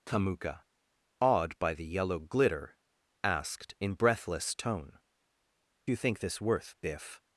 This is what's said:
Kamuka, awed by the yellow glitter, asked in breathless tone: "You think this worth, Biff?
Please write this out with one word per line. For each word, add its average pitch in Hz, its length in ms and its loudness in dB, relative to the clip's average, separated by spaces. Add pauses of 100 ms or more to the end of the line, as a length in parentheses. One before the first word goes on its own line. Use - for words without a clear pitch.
Kamuka, 92 560 -2 (580)
awed 98 380 4
by 82 160 0
the 80 120 -8
yellow 90 340 0
glitter, 80 580 0 (460)
asked - 560 -2
in 98 140 -2
breathless 92 600 2
tone: 92 460 -6 (880)
"You 127 80 2
think 113 240 -2
this - 200 -4
worth, 104 420 -2
Biff? - 400 -8 (160)